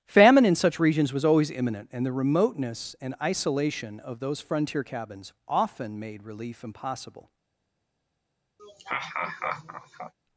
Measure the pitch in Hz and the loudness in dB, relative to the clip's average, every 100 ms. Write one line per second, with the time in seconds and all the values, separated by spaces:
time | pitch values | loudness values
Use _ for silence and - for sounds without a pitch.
0 | _ 202 214 269 226 170 175 - 160 156 | _ 8 10 10 6 4 2 4 2 4
1 | 143 135 156 156 147 127 123 104 104 123 | 0 2 4 4 2 -2 -4 -4 -10 -6
2 | 131 127 135 160 214 156 123 113 - - | -4 0 0 2 0 -2 -8 -8 -14 -12
3 | 131 131 156 185 175 139 147 - 113 107 | -12 -6 -4 -2 -2 0 -2 -4 -10 -12
4 | 135 117 135 147 - 156 147 151 - 123 | -12 -8 -8 -8 -4 -2 -2 -4 -6 -10
5 | 107 98 95 _ - 165 214 - 113 104 | -10 -14 -18 _ -4 -2 -2 -6 -10 -8
6 | 110 107 107 107 120 113 117 104 131 127 | -10 -12 -16 -12 -12 -12 -14 -10 -10 -10
7 | - - _ _ _ _ _ _ _ _ | -12 -18 _ _ _ _ _ _ _ _
8 | _ _ _ _ _ _ 415 605 784 - | _ _ _ _ _ _ -20 -20 -10 -8
9 | - - 190 - - - 156 - - - | -8 -8 -8 -6 -8 -8 -12 -18 -20 -18
10 | - _ _ | -18 _ _